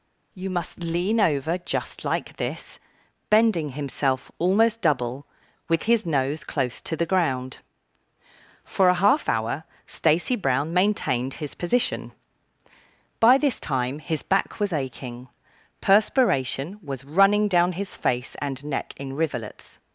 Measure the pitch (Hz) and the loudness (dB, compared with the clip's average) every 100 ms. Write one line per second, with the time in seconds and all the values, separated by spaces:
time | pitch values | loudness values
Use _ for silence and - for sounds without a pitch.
0 | _ _ _ 180 185 180 165 - 170 170 | _ _ _ -8 -2 -2 -4 -6 -2 0
1 | 185 226 180 143 143 175 - 127 - - | 0 2 2 2 -2 -4 -2 -4 -4 -6
2 | 143 160 - - 123 165 - - _ _ | -2 -2 -4 -4 -4 -4 -12 -16 _ _
3 | _ _ _ 214 226 180 151 131 143 - | _ _ _ 4 4 0 -4 -4 -6 0
4 | 139 131 - _ 180 202 226 - 165 135 | 0 0 -6 _ 2 4 2 2 0 2
5 | 120 131 - _ _ _ _ 165 - 233 | -2 -6 -12 _ _ _ _ -2 2 0
6 | 170 143 131 156 - 156 123 - - 156 | 2 0 0 -4 -4 -2 -2 -2 -6 -2
7 | 165 190 156 127 131 - _ _ _ _ | 0 2 2 -2 -6 -12 _ _ _ _
8 | _ _ _ _ - _ - - 185 175 | _ _ _ _ -20 _ -12 2 2 4
9 | 196 294 - 117 110 143 - _ - - | 2 2 0 -2 -2 -6 -8 _ -12 -2
10 | 156 165 - 240 143 127 156 175 202 208 | 2 2 0 -2 0 0 0 0 0 0
11 | - 123 127 - 151 - 175 240 - 113 | -2 -2 -2 -6 -8 -6 0 0 0 -6
12 | 120 - _ _ _ _ _ _ _ _ | -8 -16 _ _ _ _ _ _ _ _
13 | _ _ 226 262 285 - - 135 123 147 | _ _ 4 4 2 -2 -2 -2 -2 -6
14 | - 156 - 190 - - 202 156 131 - | -4 -4 0 -2 -2 -4 -2 0 -4 -6
15 | 127 120 131 _ _ _ _ _ - 202 | -8 -8 -14 _ _ _ _ _ 4 4
16 | - - 233 139 127 - 151 208 165 135 | 4 2 2 2 0 -4 -6 -8 -6 -6
17 | 135 160 196 208 208 180 175 165 196 - | -2 4 4 4 2 4 2 0 -6 -2
18 | 135 123 127 - 143 131 143 139 - - | -2 0 -4 -6 -6 -6 -4 -6 -6 -8
19 | 139 135 160 120 110 - - - _ | -6 -2 -2 -2 -6 -10 -12 -12 _